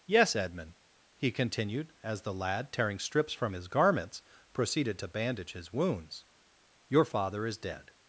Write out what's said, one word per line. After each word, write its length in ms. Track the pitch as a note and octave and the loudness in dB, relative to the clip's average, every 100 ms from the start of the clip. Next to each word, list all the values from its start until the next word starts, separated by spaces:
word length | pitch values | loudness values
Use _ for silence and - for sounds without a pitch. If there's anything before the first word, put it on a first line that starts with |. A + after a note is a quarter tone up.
Yes, 300 | - G#3+ A3+ | 4 6 6
Edmund," 400 | A2 F#2 F2+ D#2+ - _ _ _ | 2 -2 -6 -12 -16 _ _ _
he 160 | _ C3 | _ -2
continued, 600 | - A#2+ - G#2 A#2+ D#3 - | 0 -2 -2 -2 -4 -8 -10
as 200 | A2 G#2+ | -6 -4
the 100 | - | -4
lad, 380 | F#2+ F#2 G2+ D3 | -4 -2 -2 -4
tearing 280 | - A2 G2+ | 0 0 0
strips 340 | - D3+ D3+ | -2 0 0
from 200 | - A#2 | -2 -4
his 140 | F#2 F2+ | -4 -2
garments, 560 | C3+ F#3 D3+ E2+ - _ - _ | 4 4 4 -4 -12 _ -20 _
proceeded 440 | - A#2 D#3+ B2+ F#2+ | -2 0 0 -2 -2
to 80 | F#2+ | -4
bandage 460 | G#2+ A#2 A2+ F2 | -2 -2 -4 -8
his 180 | F#2 E2 | -10 -6
wounds, 540 | A#2 F3+ G2+ D#2 - - _ _ _ _ _ _ | -2 0 0 -6 -16 -18 _ _ _ _ _ _
"your 180 | C#3 | 4
father 420 | D#3+ G#2+ F#2+ G#2 A2+ | 6 2 0 -2 -4
is 120 | A2 | -4
dead. 340 | F#2+ D#2 - _ | -8 -8 -14 _